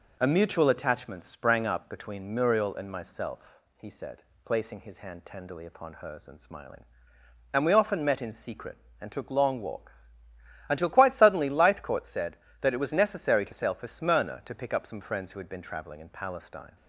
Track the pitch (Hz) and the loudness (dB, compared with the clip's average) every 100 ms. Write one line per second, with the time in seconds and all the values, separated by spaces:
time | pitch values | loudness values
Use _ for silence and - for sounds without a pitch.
0 | _ _ 131 170 208 - 147 123 139 120 | _ _ 4 6 4 4 4 4 2 -2
1 | - 92 - - 117 117 113 92 - 98 | -4 -12 -12 0 2 4 2 -2 -4 -12
2 | - 101 95 113 123 110 104 - 98 95 | -10 -8 -6 0 2 2 0 -4 -8 -10
3 | 85 - 87 64 - _ _ _ 107 - | -10 -6 -6 -6 -16 _ _ _ -16 -12
4 | 73 - _ _ - 113 107 101 107 92 | -12 -14 _ _ -2 -2 -2 -12 -14 -14
5 | 98 87 - 98 90 87 82 - 82 80 | -12 -14 -14 -14 -10 -12 -12 -12 -14 -10
6 | 82 76 69 71 - 78 67 - - _ | -12 -12 -16 -20 -16 -16 -14 -18 -20 _
7 | _ - - - _ 139 156 208 208 180 | _ -20 -20 -20 _ 0 4 4 4 -2
8 | 147 135 117 - - 110 - - - - | 0 0 -4 -8 -12 -10 -12 -14 -20 -16
9 | 104 139 120 131 139 127 95 55 - - | -8 -8 -4 0 2 0 -6 -10 -16 -20
10 | - - - - - - - 143 170 262 | -20 -20 -20 -20 -20 -20 -4 0 4 8
11 | 262 - 214 190 143 143 180 196 - 110 | 6 10 8 8 0 4 4 4 -2 -4
12 | - 101 85 - _ _ 135 127 135 156 | -2 -4 -6 -8 _ _ -2 0 -2 2
13 | 208 175 - 110 101 - 107 92 113 - | 0 0 2 2 2 -2 -4 -4 -10 -4
14 | 165 160 92 64 - 117 123 113 - 107 | 0 2 0 -8 -12 -10 -4 -4 -4 -14
15 | - 104 92 101 92 92 - 85 80 76 | -6 -6 -6 -12 -10 -12 -8 -10 -10 -14
16 | 82 - 95 87 - 78 - _ | -16 -10 -8 -10 -12 -16 -16 _